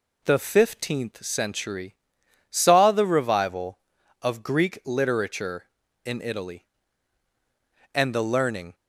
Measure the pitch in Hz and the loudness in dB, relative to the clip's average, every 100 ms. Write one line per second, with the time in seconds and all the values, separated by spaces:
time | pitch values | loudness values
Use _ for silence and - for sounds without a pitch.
0 | _ _ - 139 - 202 220 - - 147 | _ _ 0 0 4 4 4 -2 -6 -4
1 | 117 - - - 107 101 - 95 95 _ | -4 -8 -8 -4 -4 -6 -8 -8 -10 _
2 | _ _ _ _ _ - - 175 208 208 | _ _ _ _ _ 2 6 8 6 4
3 | 202 160 120 104 98 90 90 - _ _ | 2 2 2 2 0 -4 -8 -12 _ _
4 | _ _ 123 113 110 143 180 - - 127 | _ _ -6 -6 -2 0 0 -2 -6 -2
5 | 131 117 101 - 95 87 _ _ _ _ | 0 0 -2 -6 -8 -10 _ _ _ _
6 | 120 120 113 110 92 87 _ _ _ _ | -10 -8 -6 -6 -8 -12 _ _ _ _
7 | _ _ _ _ _ _ _ _ _ 143 | _ _ _ _ _ _ _ _ _ -2
8 | 135 117 110 123 127 101 87 - | 0 0 0 0 -2 -4 -12 -20